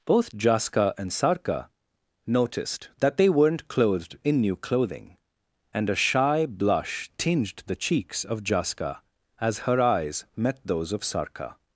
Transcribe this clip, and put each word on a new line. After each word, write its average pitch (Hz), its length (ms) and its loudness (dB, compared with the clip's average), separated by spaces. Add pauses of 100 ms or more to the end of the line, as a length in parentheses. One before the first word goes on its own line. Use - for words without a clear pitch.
Both 233 280 2
Jaska 110 640 2
and 95 160 -6
Sarka 104 560 -2 (560)
noticed 120 640 -2 (100)
that 139 180 2
they 196 120 6
weren't 156 380 4
clothed 98 560 0
in 147 180 2
new 98 140 2
clothing, 87 640 -4 (560)
and 107 160 0
a 101 60 2
shy 147 500 2
blush 98 720 -2
tinged 156 500 -2
the 95 80 -2
cheeks - 500 -4
of 110 180 -6
Jaska 87 580 -4 (380)
as 113 200 -2
her 127 200 0
eyes 92 460 0 (100)
met 123 300 -2
those 85 260 -2
of 101 120 -4
Sarka. - 520 -8 (200)